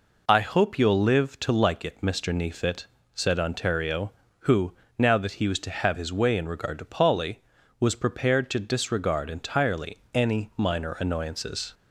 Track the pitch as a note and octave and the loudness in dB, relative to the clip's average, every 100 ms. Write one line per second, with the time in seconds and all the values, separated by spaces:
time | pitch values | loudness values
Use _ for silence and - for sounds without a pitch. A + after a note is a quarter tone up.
0 | _ _ - G#2+ G#2+ F3+ G#3 - A2+ G2 | _ _ 4 4 4 2 2 4 4 4
1 | G#2 C3+ C3+ - - A2+ G#2 E2+ - - | 4 2 0 -4 0 4 2 2 -8 -4
2 | G2 - - F2 E2+ - F2 F2 - _ | -2 -2 -2 -2 -2 -2 -4 -4 -12 _
3 | _ - - F2 E2 E2 F#2+ E2 D#2+ D#2+ | _ -4 0 0 -2 -2 -2 -2 -2 -4
4 | G2+ _ _ _ - A2 F2+ _ _ - | -6 _ _ _ 2 2 2 _ _ 0
5 | A#2+ A2 G2 - G2+ F#2+ - - G2+ F2+ | 4 4 0 -2 -2 -2 -6 0 0 0
6 | E2 F2+ A#2+ G#2+ E2 E2+ - D2+ - - | -4 0 0 0 -4 -6 -6 -8 -12 2
7 | E3 G2 E2 G#2+ _ _ _ _ A#2+ - | 2 4 -2 -8 _ _ _ _ 0 0
8 | A#2+ - B2+ C3 C3 B2 G#2 B2+ - A2 | -4 -2 0 0 0 -6 -2 -4 -2 -2
9 | F2+ D#2 D2 E2 - C#3 C3+ E2+ D2+ - | 0 -2 -4 -8 -4 -2 0 -2 -8 -14
10 | _ B2 A#2 G#2+ G#2+ - G2 E2+ D#2+ D#2+ | _ -2 0 0 -4 -2 0 0 -6 -4
11 | F2+ E2 D#2+ D#2 - - - - _ | -2 -2 -4 -8 -8 -8 -10 -14 _